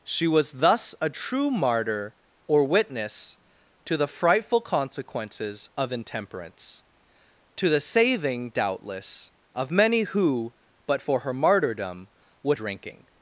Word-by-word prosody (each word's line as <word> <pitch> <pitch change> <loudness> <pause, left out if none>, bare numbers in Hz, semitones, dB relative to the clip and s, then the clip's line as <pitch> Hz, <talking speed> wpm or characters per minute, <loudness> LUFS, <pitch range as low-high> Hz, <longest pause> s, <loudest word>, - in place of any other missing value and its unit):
She 165 - 0
was 155 -2 +3
thus 180 - +4
a 160 - +1
true 275 - -2
martyr 115 - 0 0.3
or 150 -1 +5
witness 135 - 0 0.5
to 160 - 0
the 145 -1 +1
frightful 210 +10 +3
consequences 110 - -5
of 135 -2 -2
intemperance, 110 -4 -7 0.7
to 185 - +2
the 150 -2 +4
saving, 145 - +3
doubtless, 95 -3 -4 0.2
of 130 +4 -4
many 220 +5 +5
who 150 - 0 0.3
but 140 -1 0
for 135 -4 -1
her 130 -1 -4
martyrdom 110 - +1 0.3
would 145 -2 +1
drinking. 110 -7 -6
140 Hz, 125 wpm, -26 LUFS, 115-175 Hz, 0.7 s, or